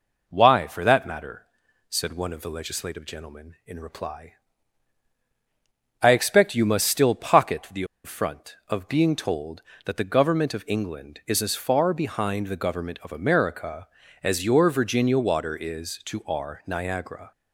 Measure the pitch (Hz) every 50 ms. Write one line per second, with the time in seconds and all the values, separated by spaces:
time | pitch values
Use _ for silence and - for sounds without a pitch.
0 | _ _ _ _ _ _ 82 90 110 131 131 104 80 73 - 90 87 107 131 131
1 | - 90 78 76 73 69 - - _ _ _ _ _ _ _ _ _ _ - -
2 | - 82 80 85 87 87 85 78 78 85 78 82 80 - - - - - 82 82
3 | 78 - - 78 80 78 73 76 78 82 85 _ _ - 90 82 80 80 - -
4 | 90 78 76 76 82 80 _ _ _ _ _ _ _ _ _ _ _ _ _ _
5 | _ _ _ _ _ _ _ _ _ _ _ _ _ _ _ _ _ _ _ _
6 | - 120 123 117 - - - 208 196 - - 117 113 107 107 101 - - - -
7 | 139 123 110 - - - - 156 - - 87 78 - - 95 95 92 - _ _
8 | - - - - 107 82 71 71 _ - - _ _ - 107 101 92 _ 135 151
9 | 165 160 156 - - 101 87 73 76 80 80 - _ - - - _ - 101 -
10 | 104 95 98 127 139 156 165 160 156 135 - 107 - - 107 107 104 90 80 71
11 | 67 71 76 - _ - 110 - 107 98 - - - - 127 139 165 180 175 156
12 | 160 117 - - 107 101 98 101 104 95 98 85 - 90 85 87 85 87 85 -
13 | - - 76 76 90 139 175 165 110 85 - - - 82 78 78 98 _ _ _
14 | _ - - _ - 92 95 85 90 107 120 151 175 175 139 135 120 104 - 123
15 | 123 127 127 135 120 98 82 78 80 80 78 78 82 82 80 80 85 87 - -
16 | _ - - 107 - - 82 73 69 73 76 - _ 95 90 87 90 92 92 90
17 | 85 - - - 92 - _ _ _ _